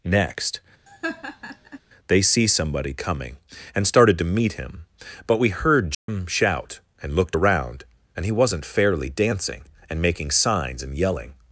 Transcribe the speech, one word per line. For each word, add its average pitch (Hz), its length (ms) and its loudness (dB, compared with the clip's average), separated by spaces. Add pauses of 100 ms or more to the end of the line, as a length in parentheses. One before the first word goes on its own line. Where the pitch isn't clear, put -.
Next, - 560 0 (1500)
they 98 140 4
see 113 240 2
somebody 71 480 -2
coming, 67 420 -6 (380)
and 101 120 0
started 110 320 8
to 85 60 0
meet 101 300 0
him; 65 320 -12 (400)
but 113 140 2
we 120 100 4
heard 117 400 2
Jim 95 360 -6
shout, - 540 0 (220)
and 73 120 -6
looked 87 220 2
around 80 520 0 (300)
and 87 100 -6
he 107 60 -4
wasn't 107 340 2
fairly 92 440 2
dancing, 101 540 -2 (260)
and 80 120 -4
making 85 300 0
signs, 67 520 -2
and 67 140 -8
yelling. 73 360 -2 (180)